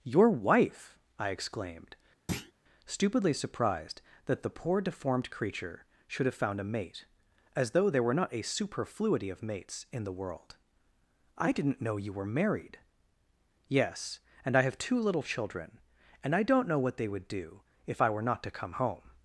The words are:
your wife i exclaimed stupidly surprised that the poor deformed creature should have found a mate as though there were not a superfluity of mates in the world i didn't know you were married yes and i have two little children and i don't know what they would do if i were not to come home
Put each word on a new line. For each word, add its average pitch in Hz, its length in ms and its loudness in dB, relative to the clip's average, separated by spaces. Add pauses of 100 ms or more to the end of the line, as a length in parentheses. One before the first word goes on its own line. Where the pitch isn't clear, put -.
your 165 260 6
wife 160 680 2 (220)
i 104 100 -2
exclaimed 90 640 -8 (880)
stupidly 196 480 2
surprised 92 720 -2 (240)
that 131 160 0
the 107 80 -2
poor 190 320 -2
deformed 131 480 -2
creature - 560 -6 (200)
should - 200 0
have 123 80 2
found 101 260 0
a 98 40 -4
mate 104 420 -6 (480)
as 127 160 0
though 196 180 4
there 135 140 4
were 120 100 4
not 175 200 0
a 113 100 -4
superfluity 139 880 -2
of 90 100 -10
mates 107 500 -8
in 117 140 -6
the 95 80 -4
world 92 440 -8 (840)
i 254 140 2
didn't 143 280 0
know 110 160 -2
you 101 160 -6
were 98 140 -4
married 131 500 -2 (920)
yes 123 500 0 (260)
and 131 120 2
i 131 60 8
have 131 140 0
two - 220 -2
little 190 240 0
children - 560 -8 (420)
and 139 140 0
i 202 80 2
don't 254 240 4
know 156 140 2
what 127 160 0
they 117 100 -2
would 98 220 -6
do 92 340 -8 (240)
if 131 140 -6
i 117 100 6
were 107 100 -2
not 120 220 0
to 101 80 -8
come 90 220 -8
home - 400 -2 (120)